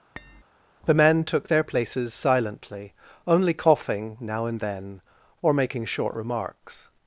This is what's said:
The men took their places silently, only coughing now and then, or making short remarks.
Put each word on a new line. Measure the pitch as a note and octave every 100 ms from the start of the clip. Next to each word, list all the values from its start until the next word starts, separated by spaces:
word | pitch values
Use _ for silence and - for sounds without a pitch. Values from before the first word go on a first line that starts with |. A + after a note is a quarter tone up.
| _ - - - _ _ _ _ -
The | D#3
men | D#3 D#3+
took | D#3+ D#3 -
their | D#3
places | D#3 C3 A#2 C3+ A#2+
silently, | - C#3+ C3 A2 G#2+ - G2+ G2+ _ - - -
only | E3+ F3+
coughing | E3 E3 D3+ - G#2 A2 A2
now | A2+ A2 A#2
and | A2+
then, | G#2 F#2+ G2 F#2+ _ _ _ _
or | E3+
making | C#3+ B2+ B2+ A2+
short | - A2+
remarks. | A2+ A2+ A#2 F#2+ - - - - _